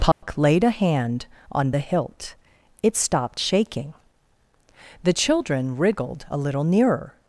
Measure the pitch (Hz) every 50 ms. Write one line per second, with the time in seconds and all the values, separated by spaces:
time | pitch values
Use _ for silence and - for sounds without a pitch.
0 | - - - _ - - - 143 151 147 151 180 220 240 220 - 196 175 156 135
1 | 120 117 120 123 - - - - _ - - 143 139 135 131 143 143 - 185 170
2 | 127 - - _ - - - _ _ _ _ _ _ _ _ _ - 226 - -
3 | - - 185 147 123 120 - - - - - 196 220 - - - 139 143 156 _
4 | _ _ _ _ _ _ _ _ _ _ _ _ _ _ _ - - - - -
5 | - 180 175 - - - 311 339 - - 147 131 127 131 127 127 165 214 214 -
6 | 127 131 - 151 - - - 147 139 143 135 139 147 165 180 208 247 254 160 -
7 | - - - _ _